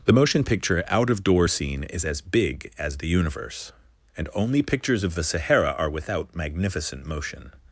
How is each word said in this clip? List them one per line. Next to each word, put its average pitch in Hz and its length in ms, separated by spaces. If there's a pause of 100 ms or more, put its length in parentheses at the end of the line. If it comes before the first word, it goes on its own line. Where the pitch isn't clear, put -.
The 113 80
motion 143 300
picture 92 440
out 117 240
of 101 120
door 90 240
scene 69 380
is 85 220
as 73 160
big 87 580
as 73 200
the 80 100
universe. 78 640 (440)
And - 160
only 127 300
pictures 131 400
of 85 140
the 82 80
Sahara 80 520
are 78 140
without 78 460
magnificent 80 680
motion. 76 460 (220)